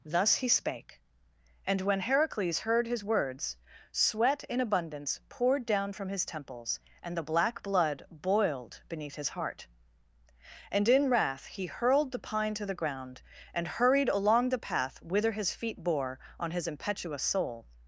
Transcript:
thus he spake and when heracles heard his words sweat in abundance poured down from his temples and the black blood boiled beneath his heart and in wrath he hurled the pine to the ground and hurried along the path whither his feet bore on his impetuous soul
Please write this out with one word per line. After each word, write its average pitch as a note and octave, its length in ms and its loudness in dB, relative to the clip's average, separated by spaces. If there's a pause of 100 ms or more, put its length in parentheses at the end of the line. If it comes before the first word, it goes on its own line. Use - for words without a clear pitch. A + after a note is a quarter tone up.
thus F3 280 4
he - 140 0
spake - 520 -2 (640)
and G3 160 0
when F#3+ 200 2
heracles A3 580 0
heard A#3 300 2
his A3+ 160 -2
words D#3 520 -2 (360)
sweat A#3+ 540 2
in B3 140 -2
abundance E3 720 -2
poured B3+ 380 2
down G3+ 260 0
from G3 160 -6
his F#3+ 160 -2
temples C3 540 -6 (240)
and F3 120 -4
the D#3 140 -2
black E3+ 340 2
blood E3+ 460 2
boiled E3 760 0
beneath D3+ 300 -6
his D3 100 -4
heart - 400 -4 (1040)
and G3+ 160 2
in C4+ 220 6
wrath D#3 380 0
he F#3+ 200 -6
hurled C4 460 2
the A#3+ 120 -8
pine G#3+ 300 -2
to G#3 100 -6
the F#3+ 140 -4
ground C3 440 -6 (300)
and E3+ 140 -2
hurried B3+ 420 4
along A3+ 420 4
the B3 140 -2
path C3+ 380 -2
whither G#3 300 0
his G3+ 200 -2
feet A3 300 -6
bore C#3 380 -2 (180)
on E3 120 -2
his E3+ 180 -2
impetuous D#3 540 -4
soul C3 440 -2 (200)